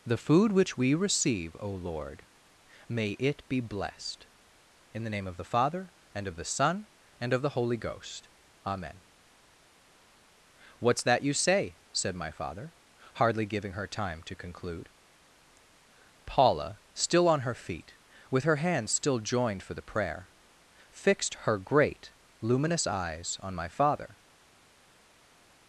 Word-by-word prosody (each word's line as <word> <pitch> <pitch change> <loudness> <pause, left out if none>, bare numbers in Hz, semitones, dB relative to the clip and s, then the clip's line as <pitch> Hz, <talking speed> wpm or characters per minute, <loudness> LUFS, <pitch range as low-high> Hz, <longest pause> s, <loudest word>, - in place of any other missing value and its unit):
"The 115 -1 +1
food 175 - +6
which 190 -1 +3
we 130 +3 +4
receive, 140 - +2
O 105 - -6
Lord, 90 -6 -8 0.6
may 110 -3 -1
it 135 +7 -1
be 130 -2 0
blessed 105 -6 -7 0.7
in 110 - -7
the 115 - -5
name 100 -2 -4
of 90 -2 -10
the 90 - -9
Father, 175 - 0 0.2
and 100 -1 -6
of 95 - -7
the 85 - -10
Son, 170 +10 +1 0.3
and 120 +1 -2
of 130 +2 +2
the 145 - +1
Holy 120 -2 0
Ghost. 110 - -9 0.4
Amen." 95 -6 -6 1.8
"What's 120 +2 +3
that 120 0 +5
you 140 +1 +1
say?" 180 - +3 0.2
said 85 +3 0
my 85 -3 -7
father, 80 - -9 0.4
hardly 115 -1 +3
giving 105 -1 -5
her 100 +1 -6
time 90 -6 -6
to 95 - -11
conclude. 90 -2 -11 1.4
Paula, - - +3
still 175 0 +5
on 155 -3 +5
her 125 -1 -3
feet, - - -11 0.3
with 130 +2 +2
her 160 -2 +5
hands 160 - 0
still 140 -5 +3
joined 110 -2 0
for - - -10
the - - -10
prayer, - - -4 0.6
fixed 195 0 +2
her 110 -2 0
great 95 -1 +2 0.3
luminous 140 +8 +2
eyes 85 -4 -3
on 95 -1 -8
my 85 -1 -5
father. 145 - +1
115 Hz, 140 wpm, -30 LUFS, 95-140 Hz, 1.8 s, food